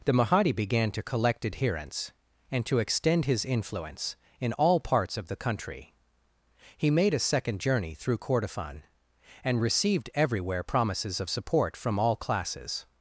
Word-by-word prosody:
The 140 - +3
Mahdi 150 - +5
began 110 +1 +1
to 105 +1 -5
collect 120 -1 0
adherents 100 - -3 0.4
and 125 -4 -1
to 130 - +2
extend 160 +9 +2
his 125 -6 +1
influence 105 -9 -4 0.2
in 120 -2 -1
all 165 +6 +5
parts - - 0
of - - -7
the - - -5
country. - - -6 0.8
He 150 - +2
made 175 +8 +4
a - - +2
second 120 -8 +1
journey 110 -11 0
through 120 +9 -2
Kordofan, 100 - -3 0.6
and 125 -3 +1
received 190 - +2
everywhere 95 - 0
promises 105 -4 -1
of 95 -3 -4
support - - 0
from 100 - -2
all 115 +1 +3
classes. - - -4
115 Hz, 150 wpm, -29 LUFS, 100-135 Hz, 0.8 s, Mahdi